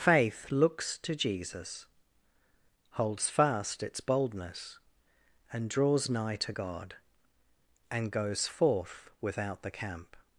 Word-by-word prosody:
Faith 150 - +6
looks 160 +4 +3
to 165 - -3
Jesus, 100 - -3 1.1
holds 105 -3 +1
fast 140 -9 +3
its - - -5
boldness, 115 -10 -2 0.7
and 115 -1 -3
draws 140 +3 +4
nigh 110 -3 -1
to - - -1
God, 90 -3 -7 1.0
and 115 -2 -1
goes 105 -2 0
forth - - +1
without 100 -3 -4
the 100 - -7
camp. 85 -5 -9
110 Hz, 110 wpm, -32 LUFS, 100-135 Hz, 1.1 s, Faith